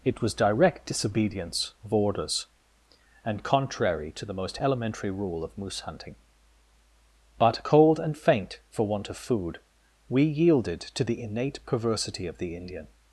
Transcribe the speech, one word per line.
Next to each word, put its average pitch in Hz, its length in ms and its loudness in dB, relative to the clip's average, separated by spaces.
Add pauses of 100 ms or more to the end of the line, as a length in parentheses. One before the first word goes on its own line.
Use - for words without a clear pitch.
It - 180 0
was 113 120 0
direct 113 540 2
disobedience 101 840 -2 (100)
of 104 100 -4
orders, 101 540 0 (760)
and 104 200 -4
contrary 92 680 0
to - 120 -10
the 101 80 -8
most 95 260 -6
elementary 117 520 -2
rule 95 320 -4
of - 140 -10
moose 98 240 -8
hunting; - 340 -14 (1200)
but, 117 280 4
cold 156 360 8
and 156 180 -2
faint 107 440 2 (100)
for 110 160 0
want 101 220 -2
of 92 80 -10
food, 90 420 -2 (480)
we 131 160 2
yielded 147 580 2
to - 220 -6
the 117 180 -2
innate 117 440 -6
perversity 110 600 -2
of 80 100 -10
the 85 180 -6
Indian. 90 320 -12 (260)